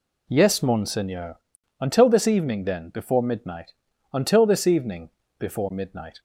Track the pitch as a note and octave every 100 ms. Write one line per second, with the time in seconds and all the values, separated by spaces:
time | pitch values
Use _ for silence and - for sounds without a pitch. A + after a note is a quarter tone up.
0 | _ _ _ B2 G3 - C3 A2+ G2 A2
1 | F#2+ F2+ E2+ E2 _ _ _ _ C3+ -
2 | B3 A3 A3 G#3 D3+ G#2 F#2+ F2+ E2 A2
3 | - B2+ A#2+ A2+ F2+ E2+ - _ _ _
4 | _ C3 C3+ G#3 G#3+ F#3+ F3+ E3 B2 F2
5 | E2 _ _ _ G2+ - G2 F#2+ F#2+ F#2+
6 | E2 -